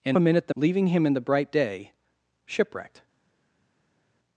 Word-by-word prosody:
In 135 - -1
a 185 - +5
minute 170 0 +3
the - - -4
leaving 180 +8 +1
him 175 -3 +2
in 145 - +2
the 130 - -2
bright 140 +3 -1
day, 100 -10 -2 0.5
shipwrecked. - - -5
150 Hz, 150 wpm, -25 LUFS, 135-170 Hz, 0.5 s, a